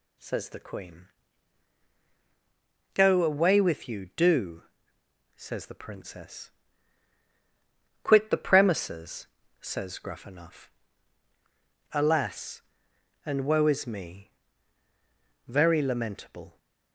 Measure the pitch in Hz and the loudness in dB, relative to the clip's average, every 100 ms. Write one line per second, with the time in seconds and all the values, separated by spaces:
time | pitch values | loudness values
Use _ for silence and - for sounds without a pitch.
0 | _ _ - 123 - 101 - 113 92 82 | _ _ -6 -6 -6 -14 -10 -10 -10 -18
1 | 90 _ _ _ _ _ _ _ _ _ | -20 _ _ _ _ _ _ _ _ _
2 | _ _ _ _ _ _ _ _ _ - | _ _ _ _ _ _ _ _ _ 2
3 | 196 185 165 147 170 202 190 151 - 104 | 4 4 2 2 4 4 4 0 -6 -8
4 | 92 - 175 156 90 82 _ _ _ _ | -8 2 4 4 0 -10 _ _ _ _
5 | _ _ _ _ - 110 - - - 98 | _ _ _ _ -10 -10 -10 -16 -14 -14
6 | - - 87 - - _ _ _ _ _ | -14 -16 -16 -18 -20 _ _ _ _ _
7 | _ _ _ _ _ _ _ _ _ _ | _ _ _ _ _ _ _ _ _ _
8 | - 214 214 165 - 190 196 160 - 82 | 4 4 6 -4 4 6 6 2 -4 -10
9 | 80 - - _ _ _ - - 95 - | -12 -16 -18 _ _ _ -10 -8 -8 -8
10 | - 90 - 90 82 - - _ _ _ | -10 -10 -14 -16 -18 -20 -20 _ _ _
11 | _ _ _ _ _ _ _ _ _ 151 | _ _ _ _ _ _ _ _ _ 0
12 | 151 156 110 - - - _ _ _ _ | 2 2 0 -6 -14 -16 _ _ _ _
13 | _ _ 160 139 135 156 151 139 123 104 | _ _ -6 -4 0 2 4 2 -4 -8
14 | 87 92 98 _ _ _ _ _ _ _ | -10 -14 -20 _ _ _ _ _ _ _
15 | _ _ _ _ - 127 165 160 139 120 | _ _ _ _ -4 2 2 2 0 -2
16 | 113 98 - 90 85 _ _ _ _ | -4 -8 -14 -14 -16 _ _ _ _